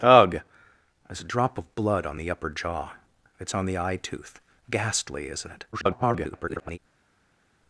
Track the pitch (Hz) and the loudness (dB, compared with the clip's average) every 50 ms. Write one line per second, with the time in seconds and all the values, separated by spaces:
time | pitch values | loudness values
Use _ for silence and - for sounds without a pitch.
0 | 131 123 127 123 104 90 85 78 - _ - - - - _ _ _ _ _ _ | 10 12 10 10 10 8 2 -6 -8 _ -20 -20 -20 -20 _ _ _ _ _ _
1 | _ - - - 82 85 117 123 123 131 - - 95 - _ - 107 104 104 92 | _ -16 -14 -14 -10 -4 -2 0 0 0 -2 -6 -12 -10 _ -4 0 0 0 0
2 | 80 73 73 - 80 87 87 - - 78 78 - - 85 85 78 71 - - - | -2 -6 -8 -6 -6 -6 -6 -4 -6 -8 -6 -6 -6 -6 -6 -6 -8 -10 -14 -20
3 | _ _ _ _ _ _ _ _ 92 - - 101 95 95 92 87 87 92 92 92 | _ _ _ _ _ _ _ _ -10 -6 -4 -4 -2 -2 -4 -2 -4 -4 -4 -6
4 | - - - - - - - - _ _ _ _ _ - - 101 107 113 - - | -8 -10 -12 -12 -12 -18 -20 -20 _ _ _ _ _ -6 -4 -4 -2 -2 -4 -4
5 | - - 69 71 73 65 78 - - 87 - - - _ - - - 98 90 - | -6 -6 -10 -10 -10 -8 -10 -10 -12 -12 -16 -18 -16 _ -10 -2 -2 -2 0 0
6 | 131 120 117 87 - 71 - - - 85 - - - - 85 87 _ _ _ _ | 0 0 0 0 -4 -8 -8 -8 -8 -8 -8 -8 -8 -10 -12 -12 _ _ _ _
7 | _ _ _ _ _ _ _ _ _ _ _ _ _ | _ _ _ _ _ _ _ _ _ _ _ _ _